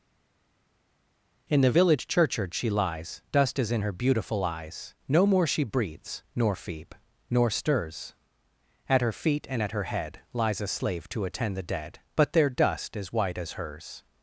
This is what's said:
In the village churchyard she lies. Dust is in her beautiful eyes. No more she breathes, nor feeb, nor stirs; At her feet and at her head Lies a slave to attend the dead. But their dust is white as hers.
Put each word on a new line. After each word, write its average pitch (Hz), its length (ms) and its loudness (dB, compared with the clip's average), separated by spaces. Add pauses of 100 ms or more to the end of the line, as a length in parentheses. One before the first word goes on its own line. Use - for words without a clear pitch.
(1500)
In 143 120 6
the 131 100 6
village 160 380 4
churchyard 117 480 2
she 117 160 0
lies. 87 500 -2 (100)
Dust 139 280 2
is 107 120 0
in 117 100 2
her 104 120 0
beautiful 107 540 0
eyes. 82 500 -8 (140)
No 160 180 4
more 185 180 4
she 147 200 0
breathes, 104 580 -4 (140)
nor 110 180 2
feeb, 78 380 -10 (360)
nor 120 200 4
stirs; 101 640 -2 (720)
At 131 140 2
her 120 100 2
feet 147 380 -2
and 127 120 -2
at 104 120 -4
her 104 100 -2
head 92 360 -6 (120)
Lies 110 300 0
a 104 60 -4
slave 95 420 -4
to 104 160 -2
attend 101 320 -4
the 92 60 -4
dead. 82 360 -6 (160)
But 151 160 2
their 151 180 4
dust 123 460 -2
is 101 160 -6
white 95 260 0
as 87 160 -6
hers. 78 520 -10 (160)